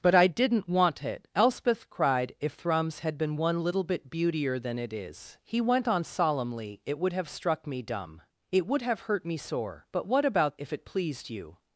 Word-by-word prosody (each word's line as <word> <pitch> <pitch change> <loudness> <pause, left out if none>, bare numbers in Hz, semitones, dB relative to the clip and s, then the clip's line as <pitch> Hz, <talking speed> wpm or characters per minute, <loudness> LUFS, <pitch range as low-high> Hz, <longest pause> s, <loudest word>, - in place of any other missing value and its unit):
"But 180 +1 +6
I 180 0 +11
didn't 230 +2 +2
want 180 -3 +3
it!" - - -6
Elspeth 235 +2 +3
cried. 125 -2 +1
"If 150 -1 -2
Thrums 160 -1 0
had 155 -2 -3
been 150 -1 -1
one 170 +1 +1
little 180 +3 +1
bit 175 -6 -3
beautier 155 -5 0
than 120 -1 -4
it 120 -2 -6
is," 95 -6 -10
he 235 +1 -1
went 245 +1 +3
on 180 -7 +3
solemnly, 120 -10 -2
"it 145 - -3
would 185 +3 0
have 180 -4 -3
struck 160 -1 -2
me 130 -3 -4
dumb. 95 -8 -7 0.3
It 185 -2 +4
would 280 +5 +1
have 235 -3 -1
hurt 205 -6 -1
me 165 -1 -3
sore, 145 - -6
but - - -2
what 270 +6 +4
about 155 - +2
if 145 -1 -10
it 150 - -6
pleased 165 -9 -4
you!" 95 -7 -10
160 Hz, 210 wpm, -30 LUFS, 130-185 Hz, 0.3 s, I